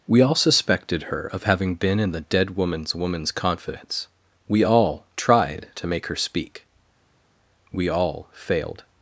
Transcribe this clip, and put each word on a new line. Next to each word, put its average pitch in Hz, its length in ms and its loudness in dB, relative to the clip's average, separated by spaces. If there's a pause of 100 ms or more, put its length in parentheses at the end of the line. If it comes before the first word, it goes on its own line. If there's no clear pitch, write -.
We 117 140 6
all 139 140 4
suspected - 680 0
her - 260 -8
of - 140 -8
having 92 320 2
been 98 240 0
in 104 120 0
the 82 100 -6
dead 95 340 0
woman's 85 400 -2
woman's 85 360 -4
confidence; - 760 -6 (400)
we 107 160 2
all 107 420 2 (100)
tried 92 600 2
to - 120 -8
make 85 180 -4
her - 100 -6
speak; - 500 -8 (1040)
we 87 180 -2
all 82 440 -2
failed. - 500 -4 (180)